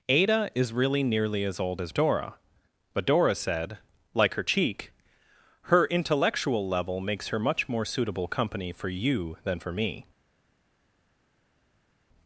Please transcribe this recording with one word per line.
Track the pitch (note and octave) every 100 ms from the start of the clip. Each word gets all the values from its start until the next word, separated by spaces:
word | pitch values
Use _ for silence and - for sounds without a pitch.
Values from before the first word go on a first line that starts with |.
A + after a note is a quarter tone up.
| -
Ada | C#3 F#3+ A3 G#3+
is | B2+ B2
really | A2+ C3+ C#3+
nearly | C3 A2 G#2+ G#2
as | G2+ F#2
old | F#2 F2+
as | F2
Dora, | - D#3 G2+ - - _ _ _ _ _
but | G#2
Dora | F#2+ D#3 D3
said, | G2+ - E2 E2+ A2 _ _ _
like | A2+ G#2+
her | -
cheek: | F#2 - D3+ G2 - _ _ _ _ _ _ _
"Her | - F3 E3
intellectual | F3 D#3+ C#3+ F#3 - D3 A2+ G2
level | F2+ F2+ F#2
makes | F#2+ G2+ -
her | A2+
much | A#2 D#3+ -
more | A#2
suitable | G#2+ - A2+ F#2 F2+
company | - A#2 G2+ F2+
for | E2+ F#2+
you | F#2 B2 B2 E2 D#2+
than | G2 F2
for | -
me." | F2+ A2 - - _ _ _ _ _ _ _ _ _ _ _ _ _ _ _ _ _ _ _ _ _